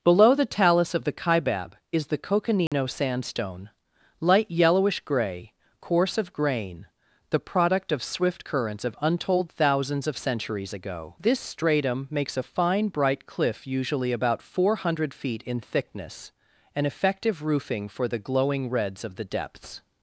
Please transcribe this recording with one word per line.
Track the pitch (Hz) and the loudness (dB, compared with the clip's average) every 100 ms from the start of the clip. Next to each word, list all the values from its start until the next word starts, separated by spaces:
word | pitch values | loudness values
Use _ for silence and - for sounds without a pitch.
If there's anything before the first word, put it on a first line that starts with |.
Below | 175 180 220 | 6 8 8
the | 269 269 | 8 2
talus | - 185 175 170 | 4 4 6 2
of | 165 | 0
the | 139 | -2
Kaibab | - 175 165 131 98 87 - _ | -2 2 2 2 -2 -6 -14 _
is | 165 143 | -4 -2
the | 147 | -4
Coconino | - 208 - 208 165 143 131 | 0 0 2 0 2 0 -2
sandstone, | - 139 127 127 - 98 90 101 _ _ _ _ _ | -2 -2 -2 -4 -4 -6 -8 -14 _ _ _ _ _
light | 165 196 220 | 4 4 4
yellowish | 170 165 185 196 - | 4 4 4 2 -2
gray, | - 135 104 90 107 _ _ _ | -2 0 0 -4 -12 _ _ _
coarse | - 170 185 - | -2 0 2 -2
of | 185 | -4
grain, | - 147 123 98 85 - _ _ _ _ | -2 0 0 -4 -10 -18 _ _ _ _
the | 156 | -4
product | - 190 170 190 - | 0 0 2 0 0
of | 143 | -4
swift | - - 180 - | -4 -2 -2 -2
currents | - 143 113 107 | -4 -2 -2 -2
of | 123 - | -6 -2
untold | 156 170 - 180 175 | -2 0 0 -2 -2
thousands | - 147 139 135 143 143 | 0 2 2 0 -2 -2
of | 135 | -4
centuries | 139 117 - 104 98 | -4 -4 -4 -6 -6
ago. | 98 98 87 80 - | -8 -8 -8 -10 -2
This | 190 262 | 0 0
stratum | - - 165 151 135 123 135 | -4 -2 2 2 2 -2 -4
makes | 151 143 - | -4 -2 -4
a | |
fine | - - 175 196 214 | -4 -2 0 2 0
bright | 151 139 139 - | 0 0 0 -6
cliff | - 139 - 135 | -2 -2 -2 -6
usually | 131 127 139 127 | -4 -2 -2 -2
about | 120 120 117 | 0 0 -2
four | - - 185 214 | -4 0 0 0
hundred | 175 156 151 | -2 -2 -4
feet | - 135 110 | -4 -6 -6
in | - 123 | -4 -6
thickness, | - 151 - 104 80 - - _ _ _ _ - | -2 -4 -4 -12 -12 -14 -20 _ _ _ _ -4
an | 143 | -4
effective | - 190 196 226 165 | 0 -2 0 -4 -4
roofing | 151 147 - 110 101 | -2 -2 -2 -6 -6
for | - 123 | -4 -4
the | 117 | -4
glowing | 104 131 139 139 127 | -2 0 0 -2 -2
reds | 120 101 95 | -2 -2 -4
of | 107 92 | -10 -8
the | |
depths. | 98 98 73 - - - _ _ | -6 -6 -6 -12 -20 -20 _ _